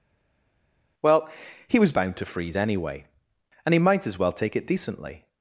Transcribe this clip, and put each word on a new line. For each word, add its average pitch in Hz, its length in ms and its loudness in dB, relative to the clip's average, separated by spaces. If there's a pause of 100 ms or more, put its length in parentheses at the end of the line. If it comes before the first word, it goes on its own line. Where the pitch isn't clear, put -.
(1040)
Well, 156 260 4 (400)
he 247 100 4
was 185 140 6
bound 92 280 0
to 98 80 -6
freeze 85 320 -6
anyway, 90 500 -2 (600)
and 165 80 4
he 165 60 4
might 190 260 2
as 98 120 -4
well 90 140 2
take - 240 -6
it - 120 -4
decently. 78 580 -6 (160)